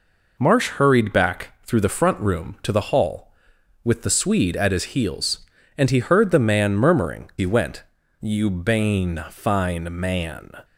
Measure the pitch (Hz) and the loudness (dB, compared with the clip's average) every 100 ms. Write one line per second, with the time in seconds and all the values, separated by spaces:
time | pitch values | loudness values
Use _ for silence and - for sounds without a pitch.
0 | _ _ _ _ 131 240 - - 139 127 | _ _ _ _ 2 2 0 2 4 4
1 | 104 101 90 - - _ - 117 98 - | 4 2 0 -2 -14 _ -2 0 0 2
2 | 175 180 104 85 82 - - 104 - 143 | 0 2 -2 -2 -6 -10 -2 -2 0 0
3 | 87 50 _ _ _ _ _ _ 117 113 | 0 -4 _ _ _ _ _ _ -2 -2
4 | - - 185 214 92 82 101 90 - 143 | -2 -2 0 0 0 0 -2 -2 -4 -4
5 | 101 69 - - - _ _ - 135 127 | -4 -4 -8 -8 -12 _ _ -2 2 2
6 | - 185 220 170 110 104 104 101 139 170 | 2 2 4 2 4 2 2 2 2 2
7 | 80 55 - - 92 113 76 - - _ | -2 -8 -12 -4 0 0 -2 -8 -20 _
8 | _ _ 110 104 107 90 90 110 107 101 | _ _ -6 -2 -2 -2 -2 0 0 0
9 | 90 80 - - 113 101 90 85 85 87 | -2 -6 -10 -6 -2 0 -2 -4 -8 -6
10 | 90 92 80 - 50 - _ | -4 -4 -6 -10 -18 -20 _